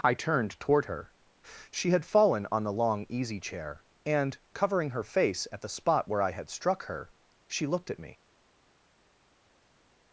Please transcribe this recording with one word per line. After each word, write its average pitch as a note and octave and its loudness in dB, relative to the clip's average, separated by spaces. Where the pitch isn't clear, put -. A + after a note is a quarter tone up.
"I B2+ 4
turned B2+ -2
toward C#3+ 4
her. E2+ -8
She - 0
had F3 2
fallen D3 4
on G#2+ 0
the G#2+ -2
long G#2+ 0
easy A2+ -4
chair, D#2+ -8
and, C#3+ 0
covering F3+ 0
her A#2+ -4
face C3+ 2
at G#2 -10
the G#2+ -10
spot - 0
where G2+ 0
I F#2+ 2
had E2+ -10
struck - -2
her, D#2 -8
she - -4
looked F3 -4
at - -6
me. D2 -16